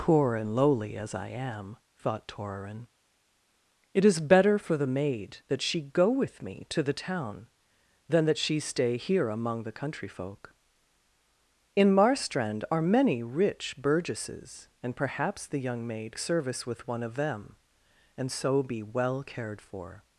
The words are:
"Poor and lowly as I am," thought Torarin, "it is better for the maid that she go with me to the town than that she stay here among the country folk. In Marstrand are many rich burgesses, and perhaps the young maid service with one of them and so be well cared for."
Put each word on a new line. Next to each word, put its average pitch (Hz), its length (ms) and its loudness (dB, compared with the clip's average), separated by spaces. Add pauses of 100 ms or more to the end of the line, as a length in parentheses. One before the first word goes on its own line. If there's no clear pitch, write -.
"Poor 147 320 4
and 110 220 -2
lowly 117 420 2
as 104 160 -8
I 101 140 -8
am," 110 500 -8 (180)
thought - 320 -4
Torarin, 101 600 -10 (1040)
"it 190 100 4
is 196 160 8
better 185 380 6
for 175 180 0
the 139 120 0
maid 127 500 -2 (100)
that 135 140 -2
she - 180 -2
go 170 300 2
with 254 320 -2
me 95 280 -10
to - 120 -2
the 139 120 0
town 131 560 -8 (600)
than 160 160 4
that 156 140 2
she 156 200 0
stay 123 380 0
here 165 320 0
among 113 320 -2
the 110 100 -8
country 143 360 -8
folk. - 480 -12 (1200)
In 196 180 6
Marstrand 170 800 2
are 165 100 2
many 185 400 4
rich 135 560 -2
burgesses, - 920 -2 (120)
and 123 140 -4
perhaps 147 500 -4
the 147 140 -4
young 123 260 -4
maid 110 320 -8
service 147 480 -2
with 120 220 -6
one 117 160 -2
of 113 120 -8
them 135 420 -4 (580)
and 131 160 -4
so 139 320 0
be 120 180 -6
well 123 420 -2
cared 107 360 -8
for." 92 440 -12 (140)